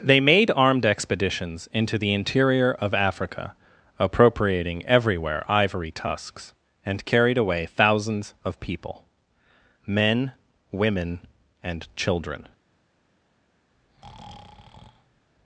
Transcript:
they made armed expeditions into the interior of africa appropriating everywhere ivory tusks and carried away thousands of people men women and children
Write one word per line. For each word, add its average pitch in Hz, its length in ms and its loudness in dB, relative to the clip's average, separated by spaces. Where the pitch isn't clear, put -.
they 135 160 6
made 175 360 4
armed 131 300 4
expeditions 92 880 -2
into 110 260 -2
the 101 120 0
interior 127 600 2
of 104 220 -4
africa 95 600 -4
appropriating 95 880 2
everywhere 87 640 0
ivory 98 420 0
tusks - 640 -10
and 98 220 -6
carried 120 320 2
away 87 300 -2
thousands 107 680 0
of - 160 -6
people 82 440 -10
men 107 460 0
women 92 480 -2
and 85 320 -8
children 78 520 -6